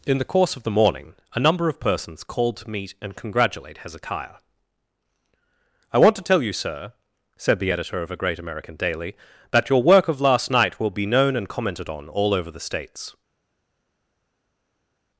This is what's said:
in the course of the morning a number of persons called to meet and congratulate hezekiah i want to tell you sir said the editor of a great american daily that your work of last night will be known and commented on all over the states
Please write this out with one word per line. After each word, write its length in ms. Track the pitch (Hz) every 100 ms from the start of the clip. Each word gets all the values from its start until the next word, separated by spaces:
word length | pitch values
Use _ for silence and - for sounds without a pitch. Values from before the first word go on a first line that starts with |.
| -
in 100 | 135
the 80 |
course 300 | 131 185 180
of 80 | 127
the 140 | 113 104
morning 360 | 104 69 71 - _
a 40 | -
number 300 | 143 175 170
of 100 | 143
persons 440 | 110 87 - 80
called 340 | - - 120 110
to 120 | -
meet 260 | 107 98 -
and 120 | 104
congratulate 640 | - 113 110 117 92 73 78
hezekiah 640 | 85 80 - 85 64 - _ _ _ _ _ _ _ _ _ _ _ _ _ _ _
i 60 | 123
want 160 | 185
to 80 | 202
tell 180 | 185 185
you 120 | 113
sir 400 | - 87 73 98 _ _ _ _ _
said 220 | - 104
the 120 | 92
editor 320 | 82 85 92
of 80 | 82
a 60 | 87
great 240 | 92 82
american 380 | 85 78 - 80
daily 400 | 90 82 85 - - - _
that 160 | 120 -
your 160 | 135
work 240 | 131 190 180
of 140 | 135
last 280 | 139 127 -
night 300 | 127 101 -
will 100 | 110
be 160 | 95 101
known 300 | 123 139 131
and 140 | 98
commented 400 | - 110 87 85
on 200 | 76 73
all 240 | 98 104
over 200 | 98 82
the 100 | 78
states 540 | - 82 69 - - _ _ _ _ _ _ _ _ _ _ _ _ _ _ _ _ _ _ _ _